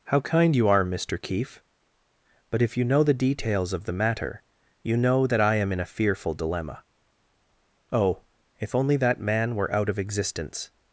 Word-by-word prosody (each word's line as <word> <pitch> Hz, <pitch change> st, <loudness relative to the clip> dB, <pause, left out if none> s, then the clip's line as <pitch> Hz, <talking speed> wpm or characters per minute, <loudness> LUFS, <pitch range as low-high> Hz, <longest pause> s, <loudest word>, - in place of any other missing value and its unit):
"How 140 Hz, -, +3 dB
kind 165 Hz, +2 st, +3 dB
you 115 Hz, -4 st, +4 dB
are, 100 Hz, -1 st, +6 dB
Mister 90 Hz, 0 st, -4 dB
Keefe. -, -, -6 dB, 0.9 s
But 115 Hz, -, -1 dB
if 115 Hz, -1 st, +1 dB
you 125 Hz, -, +1 dB
know 135 Hz, +5 st, +4 dB
the 150 Hz, -1 st, +4 dB
details 115 Hz, -8 st, -1 dB
of 95 Hz, -2 st, -4 dB
the -, -, -5 dB
matter, 110 Hz, +4 st, -2 dB, 0.4 s
you 115 Hz, +1 st, -1 dB
know 130 Hz, +2 st, +3 dB
that 120 Hz, -3 st, +1 dB
I 105 Hz, +1 st, +4 dB
am 100 Hz, -2 st, 0 dB
in 90 Hz, -, -2 dB
a 90 Hz, -, -4 dB
fearful 100 Hz, -7 st, -1 dB
dilemma. 80 Hz, -2 st, -5 dB, 1.1 s
Oh, -, -, +1 dB, 0.4 s
if -, -, -8 dB
only 135 Hz, +3 st, +3 dB
that 125 Hz, -3 st, +1 dB
man 110 Hz, +2 st, 0 dB
were 100 Hz, -, -2 dB
out 105 Hz, 0 st, 0 dB
of 105 Hz, -, -2 dB
existence!" 100 Hz, +1 st, -4 dB
110 Hz, 180 wpm, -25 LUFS, 100-125 Hz, 1.1 s, are